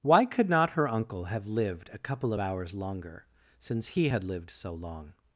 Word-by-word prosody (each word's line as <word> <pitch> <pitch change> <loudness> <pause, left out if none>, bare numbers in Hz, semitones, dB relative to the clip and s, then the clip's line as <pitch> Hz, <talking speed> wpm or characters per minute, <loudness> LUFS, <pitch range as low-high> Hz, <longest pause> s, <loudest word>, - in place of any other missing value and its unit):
Why 170 - +9
could 235 -4 +2
not 165 -1 +6
her 155 -3 +3
uncle 110 -7 -3
have 105 +2 -4
lived 105 -5 -2
a 105 - -12
couple 135 -4 -2
of 105 - -1
hours 95 -1 -3
longer, 90 -5 -8 0.3
since 115 - -4
he 170 -5 +2
had 120 -7 +1
lived 90 -2 -6
so 85 -3 -8
long? 80 -3 -11
100 Hz, 200 wpm, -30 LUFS, 90-135 Hz, 0.3 s, Why